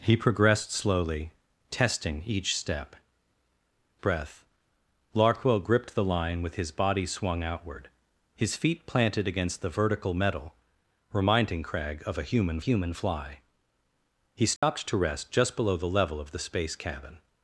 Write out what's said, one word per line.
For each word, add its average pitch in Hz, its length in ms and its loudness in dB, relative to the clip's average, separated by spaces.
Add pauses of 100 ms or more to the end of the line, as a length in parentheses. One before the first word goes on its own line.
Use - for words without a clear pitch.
He 113 140 6
progressed 107 540 4
slowly, 82 600 -2 (400)
testing 85 540 -2
each 98 300 -2
step. 73 400 -6 (1000)
Breath. 82 480 -4 (720)
Larkwell 110 460 4
gripped 113 360 0
the 107 80 2
line 87 380 0
with 85 140 -4
his 82 160 -4
body 98 340 0
swung 87 360 -2
outward, 82 460 -8 (480)
his - 220 -2
feet 165 280 -2
planted 110 400 2
against 90 360 -2
the 92 80 -4
vertical 104 440 0
metal, 87 420 -2 (580)
reminding 101 500 2
Crag 76 420 -6
of 101 120 -4
a 78 100 -6
human 87 340 0
human 92 300 0
fly. 76 480 -4 (960)
He 120 100 2
stopped - 420 -2
to 110 100 0
rest 78 340 -2
just 123 240 2
below 101 220 2
the 87 160 -2
level 85 260 2
of 73 120 -10
the - 80 -8
space - 360 -4
cabin. 73 440 -10 (240)